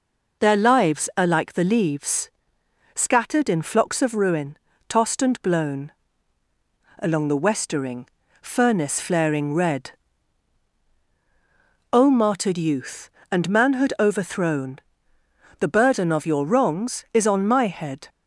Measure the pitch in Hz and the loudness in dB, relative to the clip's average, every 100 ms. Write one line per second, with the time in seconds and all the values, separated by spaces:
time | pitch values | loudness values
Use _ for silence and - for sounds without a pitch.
0 | _ _ _ _ 196 208 226 262 175 151 | _ _ _ _ 2 4 4 4 2 0
1 | - - 180 165 - - 175 233 175 143 | -4 0 2 2 -2 -2 0 2 0 -4
2 | - - - _ _ _ _ _ _ - | -6 -6 -8 _ _ _ _ _ _ -8
3 | - 247 226 302 269 165 - 214 - - | 0 0 2 0 0 -2 0 0 0 -2
4 | 262 220 190 160 143 147 _ _ _ 226 | -2 0 0 0 -4 -12 _ _ _ 0
5 | 226 - 262 240 185 170 151 139 143 _ | 0 0 -2 0 0 0 -2 -6 -10 _
6 | _ _ _ _ _ _ _ _ _ - | _ _ _ _ _ _ _ _ _ -6
7 | 185 156 151 143 180 214 - 147 135 123 | -2 -2 0 0 0 -2 -4 -4 -4 -10
8 | 127 _ _ _ - - 240 208 143 - | -14 _ _ _ -6 0 2 2 -2 -4
9 | - 170 156 151 147 151 175 139 - _ | -2 0 0 0 -2 0 0 -2 -8 _
10 | _ _ _ _ _ _ _ _ _ _ | _ _ _ _ _ _ _ _ _ _
11 | _ _ _ _ _ _ _ _ _ 240 | _ _ _ _ _ _ _ _ _ 4
12 | 277 254 214 202 202 180 160 139 - - | 6 4 2 0 -2 -2 -2 -2 -6 -16
13 | - _ _ 185 170 208 262 254 269 - | -20 _ _ -2 2 2 2 2 0 2
14 | 208 202 175 - 170 147 131 135 _ _ | 0 0 -6 -4 -2 -2 -6 -14 _ _
15 | _ _ _ _ _ _ 175 208 262 247 | _ _ _ _ _ _ 0 2 2 2
16 | 175 156 165 147 143 247 226 160 240 - | 0 -2 -2 -2 0 2 0 -2 -6 -10
17 | - 226 208 196 196 262 220 - 151 139 | -2 0 2 0 2 2 0 -4 -10 -10
18 | - _ | -16 _